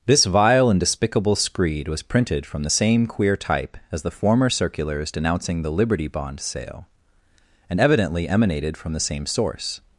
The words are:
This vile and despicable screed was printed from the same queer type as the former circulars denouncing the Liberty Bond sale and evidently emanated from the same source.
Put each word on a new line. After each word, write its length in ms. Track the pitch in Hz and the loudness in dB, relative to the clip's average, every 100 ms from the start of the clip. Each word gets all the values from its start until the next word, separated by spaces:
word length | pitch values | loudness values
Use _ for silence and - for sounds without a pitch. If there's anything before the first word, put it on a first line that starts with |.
| - | 4
This 180 | 143 | 4
vile 460 | 98 95 107 131 127 | 4 4 6 6 6
and 80 | 92 | 4
despicable 560 | 87 - 113 117 101 | 2 -2 0 0 2
screed 520 | 101 - - 87 76 71 | 0 -2 0 0 0 -6
was 140 | 78 | -8
printed 420 | - 123 123 76 | 0 0 2 -2
from 200 | - 76 | -4 -6
the 80 | 76 | -2
same 360 | - 107 117 | 0 2 2
queer 300 | 113 - 101 | 0 0 0
type 420 | 98 - 73 67 - _ | 0 -2 -2 -4 -14 _
as 120 | 82 | -6
the 100 | 85 | -6
former 360 | - 98 120 127 | -2 2 2 2
circulars 640 | - 87 - 76 73 76 | 0 -4 -2 -4 -4 -6
denouncing 540 | - 82 87 - 85 | -4 -2 -2 -2 -4
the 80 | 78 | -2
Liberty 360 | 82 117 90 76 | -2 0 0 -4
Bond 320 | 78 69 69 | -6 -8 -10
sale 480 | - - 62 - - _ _ _ _ _ _ _ _ | -10 -10 -12 -14 -18 _ _ _ _ _ _ _ _
and 140 | 90 | 2
evidently 480 | 143 139 87 85 80 | 4 4 2 -2 0
emanated 500 | 101 110 73 76 80 | 2 2 0 -4 -6
from 160 | 85 | -8
the 60 | 78 | -6
same 260 | - 73 | -4 -6
source. 540 | 76 - 98 - - - _ | -4 -2 -4 -4 -12 -12 _